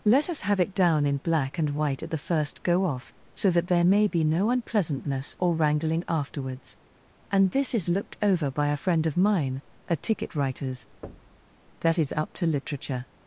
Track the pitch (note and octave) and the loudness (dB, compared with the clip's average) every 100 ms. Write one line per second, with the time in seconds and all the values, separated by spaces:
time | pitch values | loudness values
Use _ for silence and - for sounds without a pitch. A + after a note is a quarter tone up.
0 | G#3 B3+ D4+ E4+ F#3+ G3 F#3+ G3 F3+ D#3 | 4 2 2 -4 0 0 0 2 2 4
1 | C#3+ C#3 E3+ D#3+ C3+ - D3+ C#3+ D3+ C3+ | 2 0 0 0 0 -2 -2 0 -2 -2
2 | E3 D#3+ - E3 D3 - - F3 F#3+ B2+ | -4 -6 0 0 0 -4 0 0 0 -2
3 | - - - - G3 E3+ E3+ F3 F3 G3+ | -8 -20 -14 0 2 2 2 2 4 4
4 | G#3 E3+ D#3 D#3+ G#3+ B3 - A3 F3 C#3 | 2 2 2 2 0 -2 0 -2 0 -2
5 | C#3+ C3+ C#3 - F3+ D#3+ D3+ D3+ D#3+ E3 | -2 -4 -4 -2 -2 2 0 0 0 -2
6 | E3+ E3 C#3 - C3 B2+ - - _ _ | -2 -2 -2 -6 -6 -8 -10 -14 _ _
7 | _ _ _ G3 F#3+ C4+ C4+ A3+ F3 F3 | _ _ _ 2 2 2 0 -2 0 -2
8 | - - G#3 F3+ C#3+ C#3 D3 D3 - E3 | -4 -2 0 2 0 0 0 0 0 0
9 | D#3 D3+ G3+ G3 C3+ C3 - - - E3+ | 0 2 2 2 0 -4 -8 -20 -4 -4
10 | - A3 - D3+ C3+ - C3 C3 - - | 0 -2 -2 -2 -2 -2 -4 -6 -10 -14
11 | - - - _ _ _ _ - E3 E3 | -16 -16 -20 _ _ _ _ -2 0 2
12 | D3+ - D#3 - E3 D3 - C#3 - B2+ | 0 -2 -4 -2 0 -2 -4 -8 -4 -6
13 | B2+ _ | -6 _